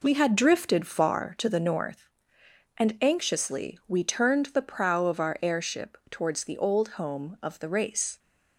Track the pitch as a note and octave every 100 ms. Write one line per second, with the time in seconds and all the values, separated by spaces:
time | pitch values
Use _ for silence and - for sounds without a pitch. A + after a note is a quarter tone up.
0 | C#4 C#4+ C#4+ G#3 C4+ F4 - F3 E3+ -
1 | D#3+ - - - A3+ F3 E3+ D#3 B1 -
2 | _ _ _ _ - - _ - A3+ G#3+
3 | C4 E4+ - D#3 - C3+ - - - F3+
4 | F3 - A#3+ C#4 C#4 C#4 C4+ - F#3 F3
5 | F3 E3+ D#3+ - F3 E3+ E3+ - - -
6 | _ - E3 D#3 - - G3+ G#3 A3 -
7 | D#3 C#3+ D3 G3 D#3 - D#3+ F#3+ - -
8 | - - _ _ _